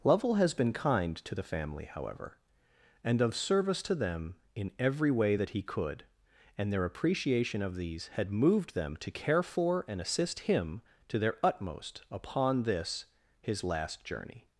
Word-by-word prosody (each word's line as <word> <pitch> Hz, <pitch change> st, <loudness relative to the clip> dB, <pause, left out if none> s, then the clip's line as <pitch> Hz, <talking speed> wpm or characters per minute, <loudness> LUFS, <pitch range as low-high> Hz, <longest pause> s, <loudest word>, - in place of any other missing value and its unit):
Lovell 230 Hz, +6 st, +6 dB
has 180 Hz, -5 st, +5 dB
been 120 Hz, -6 st, +2 dB
kind 105 Hz, -, +2 dB
to -, -, -8 dB
the -, -, -4 dB
family, 75 Hz, -2 st, -5 dB
however, -, -, -9 dB, 0.7 s
and 120 Hz, +1 st, +3 dB
of 120 Hz, -2 st, +3 dB
service 195 Hz, -1 st, +3 dB
to 195 Hz, -, +1 dB
them 85 Hz, -, -3 dB, 0.2 s
in 100 Hz, -4 st, -5 dB
every 140 Hz, +3 st, +3 dB
way 105 Hz, -4 st, +4 dB
that 100 Hz, -1 st, +1 dB
he 100 Hz, -, -3 dB
could, -, -, -4 dB, 0.5 s
and 100 Hz, 0 st, -1 dB
their 95 Hz, -2 st, +1 dB
appreciation 120 Hz, -, +1 dB
of 95 Hz, -2 st, -4 dB
these 85 Hz, -1 st, -6 dB
had 100 Hz, -2 st, -3 dB
moved 170 Hz, -, +4 dB
them 75 Hz, -4 st, -3 dB
to -, -, -8 dB
care 160 Hz, +4 st, +3 dB
for 180 Hz, 0 st, +1 dB
and 100 Hz, -4 st, -5 dB
assist 170 Hz, -, 0 dB
him 115 Hz, -, 0 dB, 0.3 s
to 115 Hz, -, 0 dB
their 110 Hz, +1 st, +1 dB
utmost -, -, -1 dB
upon 130 Hz, -2 st, +1 dB
this 100 Hz, -7 st, -1 dB, 0.4 s
his 105 Hz, -4 st, -3 dB
last 80 Hz, -3 st, -3 dB
journey. -, -, -10 dB
115 Hz, 170 wpm, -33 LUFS, -, 0.7 s, Lovell